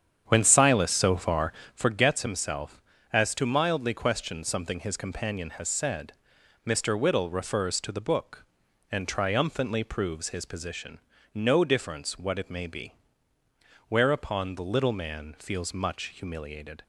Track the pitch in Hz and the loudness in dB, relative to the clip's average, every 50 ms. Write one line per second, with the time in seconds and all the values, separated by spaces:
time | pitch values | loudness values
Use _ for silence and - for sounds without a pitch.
0 | _ _ _ _ _ - 110 110 107 - - - 135 139 131 101 87 - - - | _ _ _ _ _ 4 4 6 8 8 8 8 8 8 6 4 4 2 2 4
1 | - 95 92 87 - - 85 78 78 82 - - - - _ - - 120 107 98 | 4 4 4 2 2 0 2 2 0 0 -4 -10 -20 -20 _ 0 0 0 4 4
2 | 120 143 151 - - 120 92 - - - 78 71 76 - - - _ _ _ _ | 4 4 4 2 -4 -4 -4 -4 -4 -4 -4 -4 -6 -8 -12 -20 _ _ _ _
3 | _ _ - 110 110 - - - 139 120 127 147 160 175 165 151 120 120 107 - | _ _ 2 2 2 2 0 -2 0 2 2 2 2 2 0 0 -2 -4 -4 0
4 | - 123 117 - - - 92 80 82 - - 95 85 - 92 90 - 107 92 - | 0 0 0 0 -4 -8 -8 -6 -4 -4 -4 -4 -4 -4 -6 -4 -4 -6 -6 -4
5 | - 98 95 - 117 110 104 95 85 80 - - - - - - - 143 110 76 | -6 -8 -6 -4 -6 -4 -4 -4 -6 -8 -8 -8 -6 -6 -4 -2 -2 -4 -4 -6
6 | 71 - - _ _ _ _ _ _ _ _ _ _ 113 113 - - - 107 104 | -8 -14 -18 _ _ _ _ _ _ _ _ _ _ -2 -2 0 2 0 0 2
7 | 131 175 175 110 90 85 85 92 90 - - 107 95 90 90 - - - 98 104 | 2 2 2 2 0 0 -2 -4 -4 -2 -2 0 0 0 -2 -4 -6 -6 -8 -6
8 | 107 - 165 127 - _ - - - _ _ _ _ _ _ _ _ _ - 98 | -2 0 -2 -2 -2 _ -20 -20 -20 _ _ _ _ _ _ _ _ _ -6 -4
9 | 92 - - - 101 95 101 123 156 160 - - 131 107 110 110 110 _ - - | -4 -4 -2 0 0 2 2 2 0 0 -2 -4 -4 -2 -2 -4 -4 _ -2 -2
10 | 101 87 80 80 82 - - 90 - _ - 85 85 87 82 - - - - - | -2 -2 -2 -4 -8 -8 -8 -8 -8 _ -10 -8 -8 -8 -8 -8 -12 -12 -16 -18
11 | _ _ _ _ _ _ _ 104 107 120 135 170 175 135 135 123 - - 80 73 | _ _ _ _ _ _ _ 0 4 4 6 6 6 4 2 0 0 -6 -10 -8
12 | - - - - 90 95 92 95 95 - 92 87 87 85 82 82 60 - _ _ | -8 -10 -10 -4 -4 -2 -2 -2 -4 -6 -6 -6 -6 -6 -8 -10 -12 -12 _ _
13 | _ _ _ _ _ _ _ _ _ _ _ _ _ _ - - _ _ 110 113 | _ _ _ _ _ _ _ _ _ _ _ _ _ _ -20 -20 _ _ 4 4
14 | 123 135 147 - - - 107 98 95 92 92 90 90 90 104 135 131 127 110 95 | 6 4 4 0 -2 -4 -2 -2 -2 -2 -4 -6 -4 0 0 2 2 2 0 0
15 | 82 78 78 78 76 76 76 _ - - 101 92 87 - - 92 92 87 82 - | -4 -6 -6 -8 -10 -12 -14 _ -8 -4 -4 -4 -4 -4 -4 -2 -2 -2 -2 -4
16 | - - - - - 90 82 80 76 73 76 76 73 73 78 - - | -10 -10 -10 -10 -8 -8 -6 -8 -8 -8 -10 -12 -12 -14 -16 -16 -16